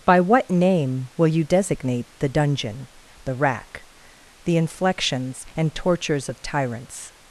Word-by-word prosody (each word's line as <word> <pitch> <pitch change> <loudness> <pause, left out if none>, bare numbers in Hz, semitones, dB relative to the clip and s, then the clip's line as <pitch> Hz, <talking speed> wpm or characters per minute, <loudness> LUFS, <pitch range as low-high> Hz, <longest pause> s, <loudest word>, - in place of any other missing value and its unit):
By 180 -1 +7
what 230 +9 +4
name 165 -9 +2
will 165 -1 +4
you 160 +1 +2
designate 150 -8 0
the 145 - 0
dungeon, 135 -4 -1 0.4
the 135 -2 -4
rack, 130 -5 -2 0.6
the 170 -1 +2
inflections 155 -7 -1
and 160 -1 -1
tortures 160 -6 -1
of 130 - -9
tyrants? 125 -4 -5
150 Hz, 130 wpm, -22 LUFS, 130-175 Hz, 0.6 s, By